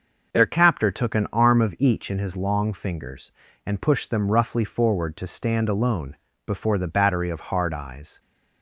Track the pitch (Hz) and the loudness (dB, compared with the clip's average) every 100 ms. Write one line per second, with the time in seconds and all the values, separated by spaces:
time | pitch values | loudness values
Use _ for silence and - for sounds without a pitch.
0 | _ _ _ - 110 170 175 - 104 - | _ _ _ 2 2 4 4 4 -2 0
1 | 120 107 101 113 120 120 110 - 135 113 | -2 0 0 4 4 6 2 2 2 2
2 | - 98 98 90 98 104 107 98 98 82 | -2 -4 -4 -2 -2 0 -2 -4 -6 -6
3 | 64 65 - _ _ _ - 101 - 135 | -8 -12 -18 _ _ _ -6 -2 0 0
4 | - 110 101 110 120 120 107 - 117 95 | 0 -2 2 2 2 -2 -2 0 0 0
5 | 82 - 92 - 117 113 110 101 123 98 | -2 -4 -8 -4 -2 0 0 0 0 -2
6 | 69 - _ _ - 101 110 101 87 101 | -6 -12 _ _ -6 -4 0 0 0 2
7 | 101 90 87 82 - 92 87 76 67 65 | 2 2 -2 -4 -4 -2 -2 -4 -8 -12
8 | 73 - _ _ _ _ | -16 -18 _ _ _ _